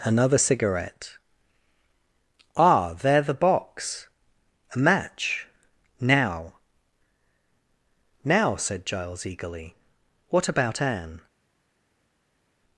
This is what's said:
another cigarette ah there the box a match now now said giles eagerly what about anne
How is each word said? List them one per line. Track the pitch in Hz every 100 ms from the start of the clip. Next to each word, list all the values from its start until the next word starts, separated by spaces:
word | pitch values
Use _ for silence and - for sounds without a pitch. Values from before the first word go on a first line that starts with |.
another | 117 113 131 135
cigarette | - 120 107 90 87 _ - - _ _ _ _ _ _ _ _ _ _ _ _ _
ah | - 175 135 87
there | 82 135 147
the | 147
box | 135 180 160 - - - - - _ _ _ _ _ _
a | 123
match | 147 185 - - - - - _ _ _ _ _
now | 120 139 117 82 82 _ _ _ _ _ _ _ _ _ _ _ _ _ _ _ _ _
now | 135 190 190
said | 95 - 95
giles | - 98 87 90
eagerly | 95 90 87 85 80 _ _ _ _ _ _
what | 180 180
about | 151 120 -
anne | 139 104 82 82 _ _ _ _ _ _ _ _ _ _ _ _ _ _ _